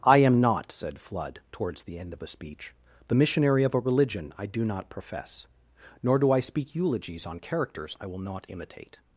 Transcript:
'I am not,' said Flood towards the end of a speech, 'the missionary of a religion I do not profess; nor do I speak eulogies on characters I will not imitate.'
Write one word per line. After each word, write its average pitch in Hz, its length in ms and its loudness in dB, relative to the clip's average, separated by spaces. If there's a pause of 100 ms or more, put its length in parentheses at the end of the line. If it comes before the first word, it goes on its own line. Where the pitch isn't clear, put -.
'I 135 140 8
am 127 240 6
not,' 117 300 2
said - 280 -6
Flood 78 420 -8 (100)
towards 90 320 -6
the 85 160 -12
end 90 140 -10
of - 100 -14
a - 40 -10
speech, - 460 -12 (340)
'the 117 80 2
missionary 139 500 4
of 131 100 2
a 127 60 2
religion 113 580 0
I 101 80 -8
do 113 180 -4
not 101 240 -4
profess; - 580 -10 (560)
nor 131 160 2
do 139 140 4
I 131 80 4
speak - 340 -6
eulogies 113 520 -4
on 85 140 -10
characters - 640 -6
I 104 60 -10
will 92 140 -8
not 95 280 -8
imitate.' - 520 -14 (160)